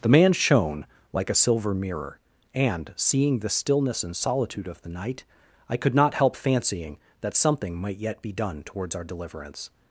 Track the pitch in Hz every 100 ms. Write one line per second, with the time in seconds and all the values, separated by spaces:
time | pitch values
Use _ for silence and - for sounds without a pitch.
0 | 113 147 185 175 - 135 80 76 - _
1 | _ - 98 101 - 113 104 95 95 82
2 | 71 - _ _ _ 127 135 85 73 -
3 | - 135 143 127 101 - - 143 135 117
4 | 87 87 135 135 120 - 92 82 85 85
5 | 104 127 _ _ _ _ - 120 139 131
6 | 147 143 135 - 139 131 - 90 80 73
7 | _ _ 104 - 156 - 90 85 101 95
8 | 107 107 110 95 104 76 - 98 90 90
9 | 85 87 85 78 73 - - _ _